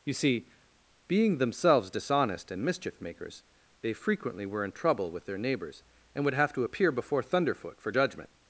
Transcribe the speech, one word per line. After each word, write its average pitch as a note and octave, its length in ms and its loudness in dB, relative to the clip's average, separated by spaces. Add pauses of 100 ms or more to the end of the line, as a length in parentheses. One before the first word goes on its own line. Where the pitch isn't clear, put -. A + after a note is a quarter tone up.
You C#3+ 80 -2
see, B2 360 0 (600)
being G3 300 4
themselves B2 520 4
dishonest A2 640 0
and F#2+ 120 -4
mischief - 380 -4
makers, E2+ 420 -12 (380)
they A2+ 120 -2
frequently A#2+ 520 -4
were G2+ 180 -4
in G2 80 -4
trouble G2+ 400 0
with E2+ 140 -10
their G2 120 -6
neighbors G2+ 460 -6 (300)
and C#3+ 120 -2
would C3+ 80 0
have C#3+ 200 2
to B2+ 100 0
appear D#3+ 300 2
before B2+ 300 -2
Thunderfoot A#2+ 580 -2
for G#2+ 120 -6
judgment. G#2+ 400 0 (200)